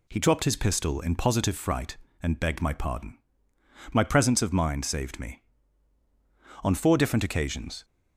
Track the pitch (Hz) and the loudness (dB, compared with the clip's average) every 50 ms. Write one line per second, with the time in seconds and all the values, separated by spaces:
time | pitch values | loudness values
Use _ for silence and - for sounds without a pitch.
0 | _ _ - 107 - 160 160 160 - 143 117 - - 104 87 - - 82 69 67 | _ _ -6 2 4 4 4 4 2 -2 0 2 0 0 0 0 -2 -2 -2 -2
1 | - 90 85 - - 127 110 117 107 107 95 - - - 73 64 67 - - - | -2 -2 -2 2 2 2 2 2 0 0 -2 -2 -4 -4 -4 -4 -4 -8 -12 -18
2 | - _ _ _ - 85 80 - - 82 76 - 85 76 76 - - 76 62 - | -20 _ _ _ -2 -2 0 0 0 -2 0 0 -2 -2 -2 -2 -4 -4 -4 -6
3 | - - - _ _ _ _ _ _ _ _ _ _ _ _ - - - - 117 | -8 -14 -16 _ _ _ _ _ _ _ _ _ _ _ _ -20 -18 0 2 2
4 | 107 - - 143 117 127 120 - 117 92 90 92 82 78 71 69 65 - - 73 | 2 4 4 4 4 6 2 2 2 2 2 2 2 2 0 -2 -4 -4 -4 -6
5 | 67 64 - - 64 57 - _ _ _ _ _ _ _ _ _ _ _ _ _ | -6 -8 -8 -10 -10 -12 -12 _ _ _ _ _ _ _ _ _ _ _ _ _
6 | _ _ _ _ _ _ _ _ _ - - - - 101 92 - - 160 165 151 | _ _ _ _ _ _ _ _ _ -20 -16 -4 0 0 0 4 4 4 6 6
7 | 143 - - 113 98 - - 85 73 69 - 69 57 - - - - _ _ _ | 4 2 2 -2 -2 0 -2 -2 -2 -2 -4 -8 -10 -10 -14 -14 -18 _ _ _
8 | _ _ _ | _ _ _